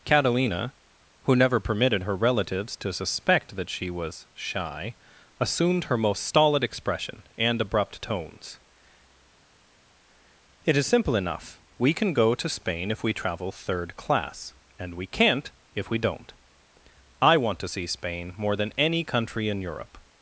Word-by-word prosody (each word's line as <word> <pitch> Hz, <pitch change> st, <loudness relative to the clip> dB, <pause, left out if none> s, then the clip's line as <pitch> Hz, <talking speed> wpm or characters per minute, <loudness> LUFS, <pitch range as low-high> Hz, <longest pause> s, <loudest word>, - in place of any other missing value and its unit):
Catalina, 125 Hz, -, +3 dB, 0.5 s
who 130 Hz, -, +5 dB
never 125 Hz, -1 st, +5 dB
permitted 110 Hz, 0 st, +2 dB
her 100 Hz, +1 st, -2 dB
relatives 105 Hz, -2 st, 0 dB
to -, -, -4 dB
suspect -, -, +1 dB
that -, -, -6 dB
she 90 Hz, -, -4 dB
was 85 Hz, -3 st, -7 dB
shy, -, -, -6 dB, 0.4 s
assumed 175 Hz, 0 st, +2 dB
her 125 Hz, -, +1 dB
most 105 Hz, -3 st, +1 dB
stolid 150 Hz, -3 st, +5 dB
expression 120 Hz, -, -4 dB
and 115 Hz, 0 st, +2 dB
abrupt 105 Hz, -1 st, -1 dB
tones. -, -, -7 dB, 2.1 s
"It 155 Hz, -, +4 dB
is 145 Hz, -1 st, +3 dB
simple 230 Hz, -, +3 dB
enough. 90 Hz, -4 st, -4 dB, 0.2 s
We 130 Hz, +5 st, +4 dB
can 190 Hz, -2 st, 0 dB
go 115 Hz, -2 st, +4 dB
to 165 Hz, -, -3 dB
Spain 95 Hz, -, -3 dB
if 110 Hz, -, -5 dB
we 110 Hz, -1 st, +1 dB
travel 90 Hz, -1 st, -4 dB
third 85 Hz, -3 st, -5 dB
class, -, -, -2 dB, 0.3 s
and 90 Hz, -1 st, -9 dB
we 90 Hz, +2 st, -7 dB
can't -, -, +3 dB, 0.2 s
if -, -, -5 dB
we 115 Hz, -, +1 dB
don't. 110 Hz, -6 st, -3 dB, 0.9 s
I -, -, +9 dB
want -, -, 0 dB
to -, -, -5 dB
see 90 Hz, -3 st, -5 dB
Spain 85 Hz, 0 st, -5 dB
more 105 Hz, -1 st, 0 dB
than 105 Hz, +1 st, -2 dB
any 165 Hz, +3 st, +3 dB
country 115 Hz, -5 st, -2 dB
in 100 Hz, -2 st, -2 dB
Europe. 90 Hz, -2 st, -9 dB
110 Hz, 150 wpm, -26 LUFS, 95-130 Hz, 2.1 s, I